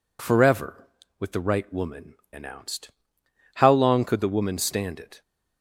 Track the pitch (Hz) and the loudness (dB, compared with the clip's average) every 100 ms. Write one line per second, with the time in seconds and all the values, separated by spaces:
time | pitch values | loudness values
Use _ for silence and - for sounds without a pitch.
0 | _ - - 117 135 117 - - _ _ | _ -16 0 4 6 4 -6 -16 _ _
1 | _ _ 98 98 92 101 - 92 87 69 | _ _ -8 -4 -2 -2 -4 -6 -6 -8
2 | - _ _ 71 69 67 - - - _ | -20 _ _ -16 -16 -16 -14 -14 -16 _
3 | _ _ _ _ _ - 135 139 127 123 | _ _ _ _ _ 4 6 6 4 2
4 | 120 110 101 104 98 90 - 104 95 78 | 0 -2 0 0 -2 -4 -4 -4 -6 -10
5 | - - _ _ _ _ | -18 -20 _ _ _ _